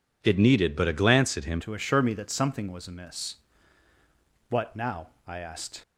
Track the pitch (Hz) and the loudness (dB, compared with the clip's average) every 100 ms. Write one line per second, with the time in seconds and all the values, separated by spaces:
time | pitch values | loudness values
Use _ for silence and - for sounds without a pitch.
0 | _ _ 113 92 113 127 85 73 85 80 | _ _ 2 6 6 6 2 0 -2 2
1 | 101 131 131 - 78 85 - 107 - 139 | 6 6 4 -4 -4 -6 -6 -10 0 2
2 | 123 104 104 - 139 131 101 90 92 87 | 2 -2 -8 -2 -2 -2 -8 -10 -14 -14
3 | 87 - - - _ _ _ _ _ _ | -14 -12 -12 -12 _ _ _ _ _ _
4 | _ _ _ _ _ 120 110 110 120 87 | _ _ _ _ _ -2 -2 -6 -6 -6
5 | 82 _ - 87 85 85 - - _ | -12 _ -12 -10 -10 -10 -14 -16 _